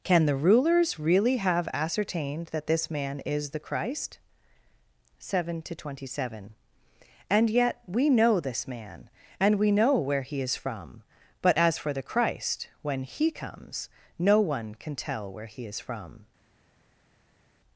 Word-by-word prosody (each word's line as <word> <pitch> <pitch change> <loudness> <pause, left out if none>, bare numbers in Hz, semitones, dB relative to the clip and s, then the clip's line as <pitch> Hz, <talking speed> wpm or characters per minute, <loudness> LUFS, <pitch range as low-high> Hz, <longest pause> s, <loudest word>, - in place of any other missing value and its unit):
Can 175 -4 +5
the 145 -2 +2
Rulers 260 - +5
really 190 +11 +3
have 180 -5 +1
ascertained 160 0 -2
that 155 -1 -5
this 160 +1 +1
man 140 -2 -4
is 145 +1 -3
the 155 - -5
Christ? 245 - -4 1.0
Seven 170 -4 -2
to 170 +1 -8
twenty 140 -3 -8
seven 110 -5 -6 0.7
And 215 +4 +5
yet 245 +1 +2
we 240 +11 +1
know 230 -5 +5
this 135 -7 -3
man, 115 -6 -11 0.3
and 205 +1 +5
we 210 0 +4
know 235 +7 +5
where 140 -3 0
he 140 +1 -5
is 130 -1 0
from; - - -8 0.4
but 180 -4 +4
as 170 -2 +4
for 150 - -3
the 135 -1 -5
Christ, - - -1
when 140 -3 -3
He 310 - -1
comes, - - -8 0.3
no 205 +5 +5
one 130 - -1
can 145 +6 -8
tell 105 -5 -5
where 110 +4 -10
He 115 +2 -10
is 105 +1 -6
from." - - -10
160 Hz, 150 wpm, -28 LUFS, 135-205 Hz, 1.0 s, Can